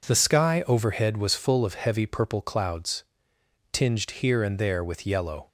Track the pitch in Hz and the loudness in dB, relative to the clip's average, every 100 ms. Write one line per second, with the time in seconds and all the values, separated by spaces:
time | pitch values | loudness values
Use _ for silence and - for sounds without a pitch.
0 | - 117 - 151 165 165 - 120 110 - | 2 2 4 4 4 0 2 2 2 0
1 | 110 110 101 - - 131 107 - 120 110 | 0 0 -2 0 2 2 0 -2 -2 0
2 | 107 - 113 104 - 113 95 85 85 - | -2 -2 -2 -2 -2 -2 -2 -4 -6 -8
3 | _ _ _ _ _ _ _ - 127 113 | _ _ _ _ _ _ _ 0 2 2
4 | - - 131 120 104 98 104 90 87 85 | -4 -2 0 2 0 0 0 0 -2 -4
5 | 98 95 87 73 - | -2 -2 -2 -8 -12